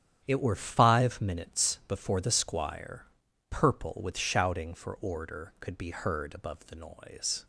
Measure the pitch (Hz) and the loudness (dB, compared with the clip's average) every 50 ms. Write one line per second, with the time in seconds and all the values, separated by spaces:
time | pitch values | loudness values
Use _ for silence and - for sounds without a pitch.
0 | _ _ _ _ _ - 135 139 139 120 95 - - - - - 120 117 113 120 | _ _ _ _ _ -2 0 2 2 0 0 0 -4 -2 6 8 10 10 10 8
1 | 123 123 - - 110 98 90 85 85 - - - - - - - - - 101 - | 4 2 0 -2 -2 -2 -2 -4 -8 -6 -2 0 0 0 0 -4 -4 -6 -6 -4
2 | - - 101 92 92 120 - - - - - 82 73 73 78 82 - - - - | -2 -2 -2 0 2 2 2 2 0 0 -2 -2 -2 -2 -6 -10 -12 -12 -14 -14
3 | - _ _ _ _ _ _ _ _ _ - - - 143 - - - 80 - 101 | -16 _ _ _ _ _ _ _ _ _ 0 4 4 4 4 2 -6 -8 -6 -4
4 | 95 92 - - - - - 104 90 90 90 90 80 82 82 - - 98 95 - | -6 -6 -4 -2 -4 2 2 4 4 4 0 -2 -6 -8 -10 -10 -10 -10 -8 -6
5 | - 98 85 78 80 - - 78 80 - _ _ - - 92 - 90 85 82 - | -4 -4 -4 -4 -6 -8 -10 -12 -12 -14 _ _ -10 -10 -10 -8 -8 -10 -8 -4
6 | - 101 82 76 73 76 - - - 80 73 - - - 80 80 80 78 82 - | -2 -2 -2 -2 -4 -6 -10 -8 -8 -8 -8 -10 -14 -16 -16 -14 -14 -16 -16 -18
7 | - - - - - - - - - | -18 -18 -14 -6 -4 -4 -4 -4 -6